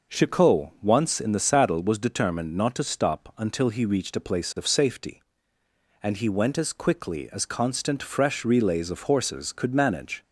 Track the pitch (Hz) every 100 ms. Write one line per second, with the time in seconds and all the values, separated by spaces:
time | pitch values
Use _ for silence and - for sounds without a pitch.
0 | _ - 156 - 170 90 71 _ 104 120
1 | 160 - 107 104 - 143 123 82 92 107
2 | 117 - 104 85 82 85 117 127 139 -
3 | 92 78 - - 110 - 127 107 110 98
4 | - - - 92 85 - - - 139 -
5 | - - _ _ _ _ _ _ _ _
6 | 104 98 113 98 113 143 156 - - 165
7 | - 80 60 101 - - 120 127 - 143
8 | - - 143 - 113 123 104 85 85 87
9 | - 139 - 69 71 - 127 135 139 82
10 | 64 - _